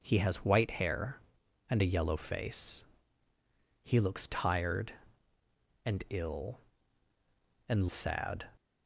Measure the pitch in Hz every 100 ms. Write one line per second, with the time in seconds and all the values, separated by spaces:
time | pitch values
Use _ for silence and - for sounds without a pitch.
0 | - 104 92 - - 101 113 - 87 -
1 | 131 - - _ _ _ _ 113 95 90
2 | 82 78 - - - - - - - _
3 | _ _ _ _ _ _ _ _ - 120
4 | 95 - - - 90 87 87 92 113 -
5 | - _ _ _ _ _ _ _ 113 98
6 | - 95 82 76 92 123 _ _ _ _
7 | _ _ _ _ _ _ - 110 90 -
8 | - 80 - - - - _ _